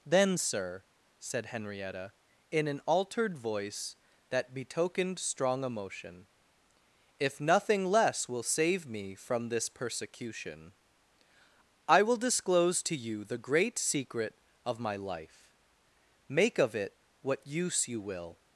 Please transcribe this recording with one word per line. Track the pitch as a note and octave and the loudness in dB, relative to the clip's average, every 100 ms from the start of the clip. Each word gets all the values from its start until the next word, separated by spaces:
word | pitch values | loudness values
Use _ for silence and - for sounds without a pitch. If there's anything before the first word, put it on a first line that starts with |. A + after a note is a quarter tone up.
"Then, | D3 F3 G3 F3+ | 4 4 4 2
sir," | - G#2+ F#2 F#2 _ _ _ _ | 0 -2 -4 -10 _ _ _ _
said | - B2 A2 | -6 -6 -4
Henrietta, | A#2 G#2 G2 F#2+ F#2 F#2+ _ _ _ _ | -8 -8 -8 -8 -8 -12 _ _ _ _
in | D#3 D3+ | 0 0
an | C#3+ | -2
altered | - E3+ G3 - A3 D#3+ | 2 2 2 -2 -2 -2
voice | A2+ G#2+ G2+ - - - _ _ _ | -4 -2 -4 -8 -12 -12 _ _ _
that | B2+ - | -2 -2
betokened | C3 B2+ E3+ F3 F#3 F#3 F3+ | -10 -6 -2 0 0 -2 -2
strong | - - C3 C3 | -6 0 0 0
emotion, | C3 A2+ F#2+ - F2+ F2 G2 _ _ _ _ _ _ _ _ _ | -2 -6 -8 -12 -14 -16 -20 _ _ _ _ _ _ _ _ _
"if | C#3 - | -4 0
nothing | D3 F#3+ - G#3 | 4 4 4 2
less | F#3 G#3+ F3+ - - | 4 4 4 2 -4
will | A#2+ | -4
save | A2+ - D#3+ F#3+ D3+ | -2 2 2 2 -4
me | A2 G2 | -8 -8
from | F#2+ - A#2+ A#2 | -12 -4 -2 0
this | A2+ - | -2 -2
persecution, | - A#2+ - G#2+ - A#2+ - E2+ D#2 E2 _ _ _ _ _ _ _ _ _ _ _ - | -6 -6 -6 -10 -10 -10 -8 -10 -12 -18 _ _ _ _ _ _ _ _ _ _ _ 6
I | F3 | 6
will | G#3+ A#3+ | 8 2
disclose | B3 - - F3 F3 F3+ | 2 0 4 4 4 2
to | - | -2
you | D#3+ A2+ G#2+ | -6 -4 -6
the | G#2 A#2+ | -6 -8
great | A#2 D3+ A3 - | 2 2 2 0
secret | - D3+ B2 A#2+ A2 _ _ _ | 0 -2 -2 -4 -4 _ _ _
of | A#2+ A#2 | -6 -4
my | A#2 | -4
life; | G2+ G2 E2+ D#2+ - - _ _ _ _ _ _ _ _ | -4 -6 -8 -10 -20 -20 _ _ _ _ _ _ _ _
make | C#3+ A3+ - | 2 4 4
of | B2+ | 2
it | G#2+ G2 _ _ _ | 2 -4 _ _ _
what | C3 C3+ | -4 -4
use | C#3+ D3+ F3+ - - | -2 -4 0 0 -2
you | A#2 | -4
will. | G2+ F2+ E2+ F2 _ | -6 -8 -8 -14 _